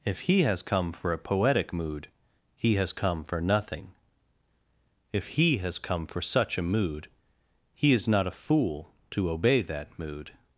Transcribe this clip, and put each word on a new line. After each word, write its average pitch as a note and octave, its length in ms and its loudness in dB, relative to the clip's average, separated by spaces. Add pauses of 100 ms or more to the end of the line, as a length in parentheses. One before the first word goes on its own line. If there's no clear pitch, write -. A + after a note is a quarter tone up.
If G2 180 -2
he F#3+ 200 4
has G#2+ 200 2
come F2+ 300 0
for E2+ 220 -2
a E2 40 -2
poetic G2+ 580 0
mood D#2 360 -4 (460)
he A2+ 200 2
has G2 180 0
come E2+ 300 -2
for E2 180 -4
nothing; G2 500 -2 (1200)
if G2+ 160 -4
he D#3 300 2
has F2+ 200 -4
come E2+ 280 -4
for - 140 -6
such - 360 0
a F#2 40 -2
mood, F2 460 -2 (680)
he D3 200 4
is A2 140 2
not G2+ 200 4
a F2+ 40 -2
fool G2 640 -2 (180)
to F#2 180 0
obey G#2+ 320 2
that D2+ 360 -8
mood. D2+ 340 -8 (260)